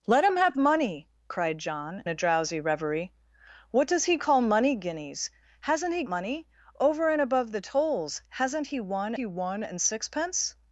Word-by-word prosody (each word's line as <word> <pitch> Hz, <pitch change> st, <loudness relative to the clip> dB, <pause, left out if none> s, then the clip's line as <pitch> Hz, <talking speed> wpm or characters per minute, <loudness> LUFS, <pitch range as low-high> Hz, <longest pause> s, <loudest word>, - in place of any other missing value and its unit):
'Let 240 Hz, +6 st, +6 dB
him 400 Hz, -1 st, +5 dB
have 360 Hz, -5 st, +4 dB
money!' 275 Hz, -, +2 dB, 0.2 s
cried 165 Hz, -4 st, -2 dB
John, 155 Hz, +3 st, -7 dB
a 165 Hz, -, -1 dB
drowsy 160 Hz, -1 st, +1 dB
reverie. 155 Hz, +2 st, -2 dB, 0.6 s
'What 265 Hz, +6 st, +3 dB
does 350 Hz, -2 st, +3 dB
he 350 Hz, -1 st, +5 dB
call 290 Hz, -3 st, +4 dB
money 235 Hz, +4 st, +4 dB
guineas? 165 Hz, -7 st, -6 dB, 0.3 s
Hasn't 330 Hz, +4 st, 0 dB
he 345 Hz, -2 st, -1 dB
money? 225 Hz, -, -4 dB, 0.3 s
Over 310 Hz, +4 st, +3 dB
and 310 Hz, -1 st, +2 dB
above 255 Hz, -4 st, +1 dB
the 215 Hz, -, -3 dB
tolls, 275 Hz, -, -1 dB
hasn't 275 Hz, +3 st, -2 dB
he 280 Hz, -3 st, -4 dB
one 200 Hz, +1 st, -4 dB
he 235 Hz, +1 st, -4 dB
one 185 Hz, +1 st, -5 dB
and 180 Hz, -4 st, -6 dB
sixpence? 300 Hz, -, 0 dB
225 Hz, 170 wpm, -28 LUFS, -, 0.6 s, Let